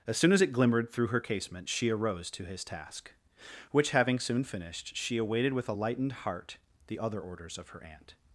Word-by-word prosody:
As 110 0 -1
soon 165 +7 +7
as 195 0 +7
it 190 - +5
glimmered 120 -2 +4
through 120 0 +1
her 120 - +1
casement, 95 -5 -6
she 120 -2 +1
arose 105 -6 -2
to 95 - -9
his 95 +1 -8
task; - - -11 0.6
which 145 +1 +5
having 125 -1 +4
soon 125 +1 0
finished, 85 -9 -9
she 120 - -1
awaited 115 +4 +1
with 125 -1 -2
a 110 - -1
lightened 120 +6 -2
heart 105 -7 -7 0.3
the 110 - -7
other 110 -2 -4
orders 90 -3 -11
of - - -15
her - - -16
aunt. 80 -1 -19
115 Hz, 210 wpm, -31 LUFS, 95-125 Hz, 0.6 s, soon